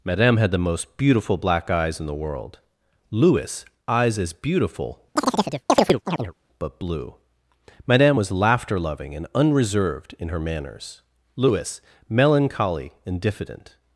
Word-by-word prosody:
Madame 115 +6 +4
had 110 -2 +3
the 95 - 0
most 85 -2 -3
beautiful 135 -6 +3
black 85 -4 -1
eyes 80 -1 -1
in 80 - -7
the 75 0 -7
world; 75 -1 -8 0.5
Louis, - - +2 0.2
eyes 115 -1 +2
as 85 -4 -4
beautiful, 85 - -3 1.6
but - - -8
blue. 80 -8 -7 0.7
Madame 140 +1 +6
was 100 -2 0
laughter 105 +2 +2
loving 75 -3 -7
and 85 +3 -9
unreserved 120 -9 +1
in 85 - -8
her 85 0 -5
manners; 80 -3 -8 0.3
Louis, - - 0 0.3
melancholy 130 - +2
and 90 -1 -6
diffident. 105 0 -6
95 Hz, 125 wpm, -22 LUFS, 85-115 Hz, 1.6 s, Madame